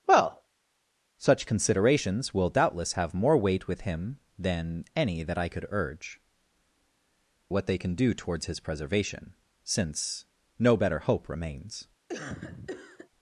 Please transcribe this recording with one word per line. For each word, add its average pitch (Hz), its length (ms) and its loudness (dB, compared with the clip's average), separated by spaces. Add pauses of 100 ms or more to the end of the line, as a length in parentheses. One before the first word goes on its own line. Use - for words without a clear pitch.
Well! - 340 6 (760)
such - 280 4
considerations 110 880 2
will 92 160 4
doubtless 87 440 0
have 85 200 -2
more 127 240 4
weight 95 300 2
with 90 140 -4
him 92 380 -4 (200)
than 85 460 -2 (100)
any 98 260 0
that 82 160 -4
I 87 120 -2
could - 200 -6
urge. 80 500 -4 (1300)
What 98 200 -2
they 95 100 0
can 90 180 -2
do 123 180 2
towards - 320 -4
his - 140 -6
preservation, 80 760 -4 (300)
since - 640 -4 (340)
no 120 160 6
better 87 240 0
hope - 300 -2
remains. 80 580 -10 (1300)